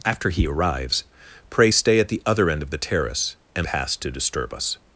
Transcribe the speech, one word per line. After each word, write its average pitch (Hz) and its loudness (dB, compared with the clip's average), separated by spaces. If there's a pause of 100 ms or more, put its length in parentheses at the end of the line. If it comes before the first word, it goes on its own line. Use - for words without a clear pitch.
After 104 0
he 80 2
arrives, 71 0 (460)
pray 113 6
stay 110 4
at 104 2
the - -4
other 104 2
end 76 -2
of 71 -8
the 71 -6
terrace - -4 (200)
and 85 -2
pass 76 -4
to - -6
disturb 65 -4
us." - -6 (180)